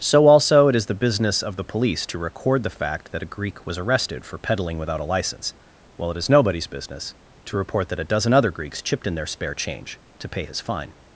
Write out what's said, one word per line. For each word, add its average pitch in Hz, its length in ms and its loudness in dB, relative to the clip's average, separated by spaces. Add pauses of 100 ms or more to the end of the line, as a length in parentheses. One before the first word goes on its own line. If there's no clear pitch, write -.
So 147 220 6
also 147 420 8
it 131 80 4
is 110 120 2
the 104 80 -2
business 107 480 0
of 98 140 -8
the 95 60 -6
police 107 440 -2
to - 100 -8
record 117 460 -2
the 92 80 -4
fact 76 400 -6
that 85 100 -6
a - 120 -12
Greek 101 340 -8
was 85 100 -6
arrested 92 480 -2
for - 140 -12
peddling 87 400 -4
without 80 200 -4
a 73 60 -6
license, - 480 -4 (420)
while 85 140 -6
it 85 80 -6
is 85 100 -6
nobody's 107 380 4
business - 480 -12 (320)
to - 100 -10
report 98 340 -2
that 82 100 -6
a 80 100 -6
dozen 107 240 2
other 117 160 4
Greeks 78 320 -10
chipped - 240 -4
in 92 80 -2
their 78 140 -6
spare 73 260 -8
change - 460 -10 (180)
to - 100 -12
pay 92 160 -8
his - 160 -10
fine. 85 360 -8 (200)